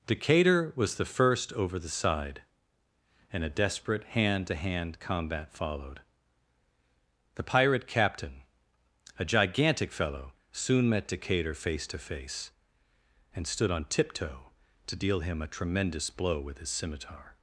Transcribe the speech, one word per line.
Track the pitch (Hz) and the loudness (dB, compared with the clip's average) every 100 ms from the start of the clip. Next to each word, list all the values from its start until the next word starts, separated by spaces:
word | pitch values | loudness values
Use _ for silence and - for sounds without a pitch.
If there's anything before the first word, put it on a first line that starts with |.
| - | -2
Decatur | 107 - 160 180 175 160 | -2 6 6 8 4 2
was | 131 104 | 0 0
the | - | 0
first | - - 127 120 - | -4 4 4 4 -2
over | 117 92 90 | -2 0 -2
the | 80 | -6
side | - 95 78 71 71 _ _ _ _ _ _ _ _ _ | 0 0 0 -4 -10 _ _ _ _ _ _ _ _ _
and | 92 | -2
a | 80 | -2
desperate | 76 101 - - 107 | 2 0 0 -2 -2
hand | - 117 104 98 90 | 0 2 4 2 0
to | |
hand | 85 92 87 82 80 | -2 -2 -2 -4 -8
combat | - 90 80 80 78 | -4 -2 -2 -4 -6
followed. | - 80 73 67 67 _ _ _ _ _ _ _ _ _ _ _ _ _ | -6 -4 -4 -10 -14 _ _ _ _ _ _ _ _ _ _ _ _ _
The | - | -10
pirate | - 131 135 131 - | 2 4 4 2 0
captain, | 117 101 - 76 67 - _ _ _ _ _ - - | 2 2 2 -12 -12 -20 _ _ _ _ _ -20 -8
a | |
gigantic | 90 113 98 92 156 147 95 | 2 4 4 4 2 2 -4
fellow, | - 78 69 67 _ _ | -2 -2 -2 -12 _ _
soon | - - 127 120 | -8 2 4 4
met | 107 - | 2 -2
Decatur | 87 - 90 80 | -8 0 0 0
face | 80 87 78 - | -4 -4 -4 -6
to | - | -10
face, | - 76 67 - - _ _ _ _ _ _ _ _ | -8 -10 -8 -10 -12 _ _ _ _ _ _ _ _
and | - 82 | -8 -6
stood | - 104 | 0 2
on | 85 | 2
tiptoe | 78 - - - 82 65 - _ _ _ - | 0 0 0 -2 -8 -8 -18 _ _ _ -12
to | |
deal | 80 98 95 | -4 0 0
him | 85 82 | -2 -4
a | 78 | -6
tremendous | - 87 92 95 78 - | -4 -2 0 0 -2 -8
blow | - 90 78 | -2 0 0
with | 69 71 | -4 -10
his | 80 | -8
scimitar. | - 87 76 - 73 - _ | -6 -6 -8 -12 -16 -18 _